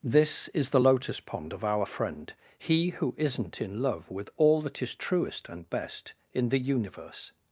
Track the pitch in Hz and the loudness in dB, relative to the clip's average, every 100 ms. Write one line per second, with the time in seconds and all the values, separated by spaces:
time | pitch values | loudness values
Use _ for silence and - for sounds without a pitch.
0 | 131 147 151 - - 175 131 131 131 131 | 6 4 4 -2 -4 -2 2 6 6 4
1 | - - - 92 78 82 107 107 101 - | 0 -8 -6 -8 -6 -4 0 0 -2 -2
2 | 107 76 76 - - _ - 165 175 - | -4 -4 -12 -18 -20 _ 0 2 2 0
3 | 139 - 147 127 90 - 104 104 131 95 | -4 0 -2 -2 -6 -4 -6 -2 -2 -2
4 | - 95 101 - 151 156 151 - 120 - | -6 -8 -8 4 4 4 0 -4 -6 -6
5 | - 180 - - - 87 85 120 78 - | -2 0 0 -6 -10 -12 -6 -4 -4 -10
6 | - - _ 139 120 131 127 135 98 82 | -14 -20 _ -2 0 0 0 0 -2 -8
7 | 80 - - _ _ | -14 -14 -18 _ _